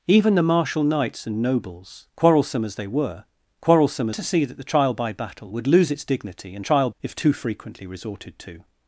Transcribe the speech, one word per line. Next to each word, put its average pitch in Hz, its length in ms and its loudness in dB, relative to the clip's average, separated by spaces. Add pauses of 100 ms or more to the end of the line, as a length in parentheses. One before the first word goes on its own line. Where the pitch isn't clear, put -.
Even 208 280 6
the 175 80 2
martial 165 400 0
knights 147 440 -2
and 107 140 -4
nobles, 101 720 -4
quarrelsome 147 500 4
as 104 100 -10
they 104 120 -8
were, 110 380 -4 (340)
quarrelsome 147 520 4
to 175 120 -8
see 160 220 0
that 120 120 -14
the 135 60 -14
trial 139 300 2
by 113 180 -4
battle 104 400 -10
would 113 180 -4
lose 165 220 6
its 143 140 -4
dignity 107 500 -6
and 101 120 -10
trial 135 300 2 (100)
if - 140 -10
too 147 180 0
frequently - 540 -8
resorted 95 540 -12
to. 85 240 -16 (240)